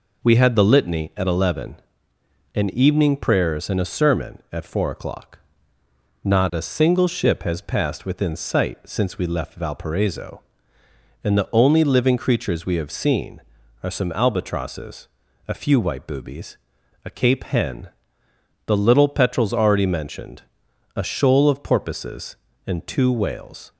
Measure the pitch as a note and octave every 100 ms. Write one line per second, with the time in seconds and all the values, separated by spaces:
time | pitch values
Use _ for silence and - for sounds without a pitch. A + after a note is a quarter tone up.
0 | _ _ A#2+ A2+ B2+ A2 G2 C3+ F2+ E2
1 | D#2 - F#2 F2+ F#2 C#2+ A1 D2 _ _
2 | _ _ _ _ _ A2 G#2 - C#3 D3
3 | D3 C#3 - G2 E2+ D2+ - F#2 F2+ -
4 | D3+ F#2+ A1+ - _ E2 - G#2+ D#2+ -
5 | C#2+ - - - _ _ _ _ _ _
6 | _ _ G2+ G2 F#2 E2+ - - D#3+ F3
7 | F3+ - C3 - E2+ E2+ - A#2 D#2 -
8 | F#2+ F2+ F2+ D#2+ - D#3 D#2+ - - -
9 | G2 - F2 E2+ D2+ - D#2+ D2+ D#2 E2+
10 | G#2 C#2+ G1+ - _ _ _ _ _ _
11 | _ _ G#2 G2+ F#2 A2+ C3 D#3+ D3 B2+
12 | B2+ B2 - A#2+ - E2 F#2 E2+ D2 -
13 | D3 A2+ A1 G1+ _ _ _ _ F#2 -
14 | F2+ D#2+ B2 G2+ - D#2 C2 - A1+ -
15 | - _ _ _ - - - C3+ F2+ C2
16 | - C#2 B1+ D2 - - _ _ _ _
17 | - - B2 C3+ - B2+ D2+ A#1 - _
18 | _ _ _ _ _ _ - G#2 G#2 C3
19 | C#3+ - B2+ - G#2+ A2+ G#2+ G2+ F#2+ E2+
20 | D2 - G#1 B1 _ _ _ _ _ -
21 | F#2+ - C3 C3 D3 C#3 - A#2+ - -
22 | B1 A1+ - - _ _ - F2 - -
23 | B2+ A#2+ F2+ A1+ G#1+ - -